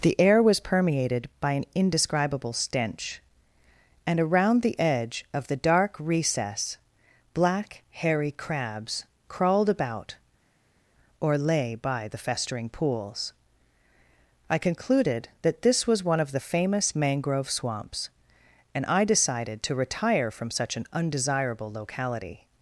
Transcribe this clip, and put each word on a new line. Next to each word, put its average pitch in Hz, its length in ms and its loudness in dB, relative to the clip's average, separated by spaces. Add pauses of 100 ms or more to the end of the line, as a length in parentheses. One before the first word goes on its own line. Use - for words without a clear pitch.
The - 160 4
air 202 240 8
was 220 180 6
permeated 135 680 0 (100)
by 143 120 0
an 139 140 0 (100)
indescribable 147 760 0
stench; - 680 -4 (880)
and 165 120 0
around 185 440 4
the 233 160 0
edge 123 520 0
of 139 140 -4
the 143 100 -2
dark 170 440 2
recess, 151 760 -2 (580)
black, 180 560 0
hairy 151 400 0
crabs 110 760 -8 (220)
crawled 196 420 2
about, 120 460 -4 (1040)
or 147 180 2
lay 143 380 0
by 117 320 -4
the - 100 -10
festering 117 520 -4
pools. 113 640 -4 (1160)
I 160 80 0
concluded 175 680 0 (140)
that 165 200 0
this 247 240 4
was 220 160 2
one 165 160 2
of 147 140 -2
the 135 80 -2
famous 190 560 0
mangrove 139 540 0
swamps, - 600 -6 (640)
and 139 120 -4
I 185 180 2
decided 120 580 0
to 139 140 -2
retire 131 560 0
from 117 180 -6
such - 260 -4
an 117 160 -6
undesirable 135 800 -2
locality. 107 760 -6 (140)